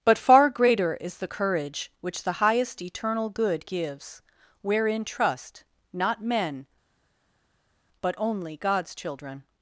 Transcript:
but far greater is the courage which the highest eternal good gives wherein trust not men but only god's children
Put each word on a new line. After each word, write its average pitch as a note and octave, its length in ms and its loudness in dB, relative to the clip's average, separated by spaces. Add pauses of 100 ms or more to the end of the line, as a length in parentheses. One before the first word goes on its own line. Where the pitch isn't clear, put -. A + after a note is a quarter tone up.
but A3 140 6
far C4+ 320 8
greater A#3 460 2
is - 240 -10
the F#3 80 -6
courage E3+ 720 -4
which - 240 -8
the F3 160 -4
highest A#3 420 2
eternal A3 480 -4
good G3 380 -2
gives D#3 560 -6 (400)
wherein A3 440 0
trust - 600 -4 (260)
not G3+ 300 -2
men F#3 460 -2 (1400)
but F3+ 160 -2
only F#3+ 400 -4
god's G3 360 -2
children C#3 500 -10 (180)